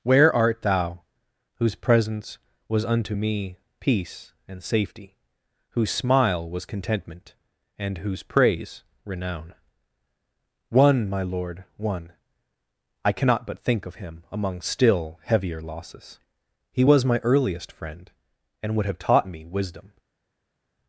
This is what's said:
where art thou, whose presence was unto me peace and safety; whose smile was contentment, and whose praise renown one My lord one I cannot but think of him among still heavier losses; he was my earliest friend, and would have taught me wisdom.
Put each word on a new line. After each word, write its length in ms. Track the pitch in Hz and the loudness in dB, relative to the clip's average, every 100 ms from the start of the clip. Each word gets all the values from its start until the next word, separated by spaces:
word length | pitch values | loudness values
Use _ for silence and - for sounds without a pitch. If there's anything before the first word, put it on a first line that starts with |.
where 320 | 120 131 156 | 6 6 6
art 280 | 120 113 113 | 6 2 2
thou, 400 | 104 95 87 87 _ _ _ _ _ | 0 2 0 -6 _ _ _ _ _
whose 200 | _ 117 | _ -2
presence 640 | - - 117 110 107 - - _ _ _ | -2 2 4 4 -6 -8 -18 _ _ _
was 160 | 110 | -2
unto 320 | 107 117 107 | 0 -2 -2
me 440 | 101 107 107 95 92 _ _ | -2 -2 -2 -6 -12 _ _
peace 520 | - 110 87 - - _ - | 0 0 -2 -14 -20 _ -16
and 160 | 92 | -14
safety; 540 | - 110 101 - 98 _ _ _ _ _ _ | -2 -2 -2 -8 -20 _ _ _ _ _ _
whose 220 | - 110 | -2 -2
smile 560 | - 123 135 113 87 85 | -2 2 2 2 0 -4
was 160 | 87 | -8
contentment, 680 | - 101 95 107 - 82 - _ _ _ _ - | -6 -8 -4 -4 -6 -16 -18 _ _ _ _ -8
and 200 | 101 90 | -6 -4
whose 260 | 98 95 | -6 -6
praise 600 | - 139 123 85 - - _ _ | -2 2 4 2 -6 -16 _ _
renown 500 | 104 90 90 87 85 - _ _ _ _ _ _ _ _ _ _ _ | -10 -6 -6 -6 -10 -20 _ _ _ _ _ _ _ _ _ _ _
one 400 | 117 143 135 101 | 6 6 4 0
My 120 | 98 | -2
lord 440 | 92 92 90 87 - - | -2 -4 -6 -10 -16 -8
one 380 | 107 92 85 _ _ _ _ _ _ _ _ _ | -6 -6 -8 _ _ _ _ _ _ _ _ _
I 80 | 104 | -2
cannot 340 | - 127 117 - | 0 0 0 -2
but 140 | - | -6
think 260 | - 113 92 | -2 -2 -4
of 100 | - | -12
him 280 | 90 82 _ | -14 -14 _
among 300 | 104 101 92 | -6 -4 -4
still 580 | - - 120 92 80 78 | -8 2 4 4 -2 -12
heavier 360 | - 110 90 80 | 0 0 0 -6
losses; 580 | 80 80 - - - - _ _ _ _ _ | -8 -10 -12 -20 -20 -20 _ _ _ _ _
he 140 | - | 2
was 200 | 127 143 | 4 6
my 140 | 127 120 | 4 0
earliest 480 | 120 139 120 87 - | 2 2 0 -4 -12
friend, 400 | - 80 82 90 _ _ _ _ _ | -12 -12 -12 -18 _ _ _ _ _
and 160 | 110 110 | -4 -2
would 80 | |
have 140 | 101 92 | -2 -4
taught 280 | - 127 95 | 2 2 2
me 180 | 87 | -4
wisdom. 480 | 82 98 95 87 101 _ _ _ _ _ _ _ _ _ | -2 -4 -4 -8 -20 _ _ _ _ _ _ _ _ _